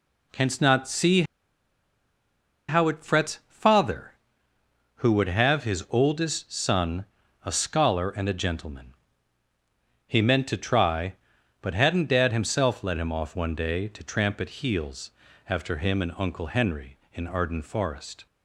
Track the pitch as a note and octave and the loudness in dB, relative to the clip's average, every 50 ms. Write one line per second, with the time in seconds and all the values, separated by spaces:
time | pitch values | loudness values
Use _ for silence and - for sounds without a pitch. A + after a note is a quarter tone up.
0 | _ _ _ _ _ _ - - C3 C3 - - D3 C#3 C3 C3 - - - - | _ _ _ _ _ _ -2 -2 -2 -2 2 4 6 6 6 4 2 -6 -6 0
1 | - F3 F#3 F#3 D#3+ - _ _ _ _ _ _ _ _ _ _ _ _ _ _ | 2 4 4 4 2 0 _ _ _ _ _ _ _ _ _ _ _ _ _ _
2 | _ _ _ _ _ _ _ _ _ _ _ _ _ - D3+ E3+ E3 D#3+ D#3 - | _ _ _ _ _ _ _ _ _ _ _ _ _ 0 2 2 2 2 0 -2
3 | - - D#3 D#3 D#3 - - - _ _ _ _ - G#3+ G#3+ G#3 E3 G#2+ E2 C2 | -2 2 2 2 2 0 -8 -12 _ _ _ _ 4 6 6 6 4 2 -4 -6
4 | - - _ _ _ _ _ _ _ _ _ _ _ _ _ _ _ _ _ _ | -10 -20 _ _ _ _ _ _ _ _ _ _ _ _ _ _ _ _ _ _
5 | - A#2 G#2+ G2+ G2 F#2+ F2 A2 A#2+ C3+ D3+ D3 A#2 A2+ F#2+ E2 E2+ _ - A#2 | 2 4 4 4 2 2 2 2 2 2 2 0 -2 -4 -4 -4 -4 _ 2 2
6 | C3+ D3 D#3 D#3 E3 D#3 - - - _ - - - - G#2+ F#2 F2 E2 E2+ F2+ | 2 2 2 -2 -4 -4 -4 -8 -8 _ -10 -4 0 0 2 2 2 0 -2 -6
7 | G#2 _ _ _ _ _ _ _ - F#2+ - - - - - D#3 D3+ B2+ F#2+ F2 | -8 _ _ _ _ _ _ _ -8 -6 -4 -4 -4 -2 0 2 2 4 2 2
8 | F2 G2 - G#2 G2 G2 G2 F#2 - F2+ E2+ E2 - E2 C#2+ C2 B1+ B1+ - _ | -2 -4 -4 -2 -2 -2 -2 -2 -2 -2 -2 -4 -6 -12 -12 -12 -16 -20 -20 _
9 | _ _ _ _ _ _ _ _ _ _ _ _ _ _ _ _ _ _ _ _ | _ _ _ _ _ _ _ _ _ _ _ _ _ _ _ _ _ _ _ _
10 | _ _ - A#2 G#2 A#2+ C3 C3+ C3 - A#2+ F#2+ - - B2+ A#2 G2 E2+ D#2+ E2 | _ _ 2 4 4 4 4 2 0 -2 -6 -6 -2 0 2 4 4 2 2 -2
11 | E2+ F#2+ - _ _ _ _ _ _ _ _ _ - - D#2 G2 C3 D#3 F3 F#3 | -4 -6 -8 _ _ _ _ _ _ _ _ _ -8 -6 0 2 2 2 2 0
12 | D#3+ B2 C3 B2+ B2+ B2 A2 A#2 G2+ - - C#3+ C3+ B2+ A2 - - G2 E2+ E2 | 0 2 2 2 2 2 2 0 -2 0 0 2 2 2 0 -2 -4 -4 -2 -2
13 | E2+ E2 D#2+ D#2+ D#2 D2+ - F2+ E2 E2 D#2+ D#2 D#2+ D#2+ E2+ F2+ G2 G#2+ - - | -2 -2 -2 -4 -4 -4 -4 -4 -2 -2 -2 -2 -2 -2 -2 -4 -4 -6 -10 -14
14 | - - - A2+ G#2 G2+ G2+ - F#2 - - - - C3 G#2 E2+ D2+ C#2 C#2 - | -16 -6 -2 0 0 0 -2 -4 -8 -10 -8 -8 -4 -2 -2 -2 -4 -6 -10 -14
15 | - - _ _ _ _ - _ _ - F#2+ F2 - - F2 D2 E2+ G2 G2 G2 | -16 -18 _ _ _ _ -20 _ _ -4 -4 -4 -4 -6 -6 -2 -2 0 0 0
16 | F2+ E2+ E2+ - G2 F2+ - - E2+ D#2+ - B2 A#2+ G2 D#2+ C#2+ C#2 C2+ - _ | -2 -4 -4 -4 -4 -4 -4 -6 -10 -4 -2 0 0 0 -2 -6 -10 -16 -20 _
17 | _ _ _ - E2+ E2+ F2+ F2+ F2 D2+ E2 D#2+ D#2 - - A2+ G2 E2 D2 D2 | _ _ _ -10 -8 -4 -2 -2 -2 -2 -4 -8 -8 -6 -4 -4 -4 -4 -6 -10
18 | - - - - - _ _ _ | -14 -16 -18 -18 -20 _ _ _